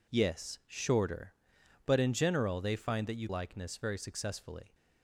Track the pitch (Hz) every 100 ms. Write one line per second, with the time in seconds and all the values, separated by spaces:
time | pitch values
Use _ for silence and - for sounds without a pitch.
0 | _ 117 98 80 - - _ - - 120
1 | 92 85 - _ _ _ _ _ - 131
2 | 127 120 165 170 107 90 101 107 - 110
3 | 107 117 107 92 90 104 90 - 113 98
4 | - - 107 - - 82 - _ _ _